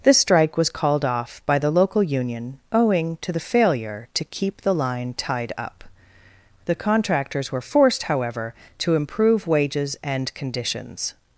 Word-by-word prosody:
This 275 0 +8
strike 160 -9 +5
was 165 -1 +3
called 150 -2 0
off 120 -2 -3
by 145 - +3
the 150 +1 +1
local 190 +6 +3
union 125 - -3
owing 190 -8 +2
to - - -4
the 165 - -2
failure 130 - +1
to - - +1
keep 195 +5 -5
the 195 - +2
line 125 -5 -3
tied 120 -2 -3
up. - - -9 0.8
The 170 - 0
contractors 175 - 0
were 130 -2 -3
forced, 270 - +4
however, 120 -5 -3 0.2
to 170 -2 +2
improve 215 +7 +2
wages 145 -2 0
and 135 -2 -3
conditions. 125 -3 -5
150 Hz, 155 wpm, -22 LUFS, 125-185 Hz, 0.8 s, This